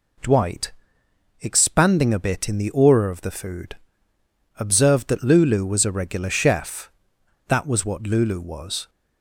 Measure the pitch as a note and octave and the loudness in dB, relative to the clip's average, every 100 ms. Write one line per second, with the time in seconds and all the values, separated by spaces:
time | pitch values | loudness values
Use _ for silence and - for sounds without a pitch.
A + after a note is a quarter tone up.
0 | _ _ A#2+ C3 F2+ - - - _ _ | _ _ 2 2 2 -8 -12 -14 _ _
1 | _ _ _ _ A2 - - - F3+ F3+ | _ _ _ _ -4 -2 2 4 4 4
2 | B2 G#2 G2 F#2 - G#2 G#2 C3+ C#3 B2+ | 2 0 -2 -4 -4 -4 -2 4 6 6
3 | G2+ F2 F#2+ - G2 F2+ - - _ _ | 2 -4 -10 -10 -12 -12 -14 -20 _ _
4 | _ _ _ _ _ - G#2 - C#3 C#3 | _ _ _ _ _ -12 -2 2 4 2
5 | - B2+ A#2+ E3+ D#3+ G#2 F#2+ G2+ G#2 F#2+ | 0 -2 4 4 4 0 -2 -2 -2 -2
6 | F2+ F#2+ F#2 - D3+ F#2+ - - - _ | -6 -6 -4 0 0 0 -6 -16 -18 _
7 | _ _ _ _ - B2+ D3 A#2 G2+ F2+ | _ _ _ _ -4 -4 0 -4 -2 -6
8 | G#2 A2 A#2 F#2 E2+ D2+ F2 - - _ | -2 0 0 -2 -8 -14 -10 -10 -10 _
9 | _ _ | _ _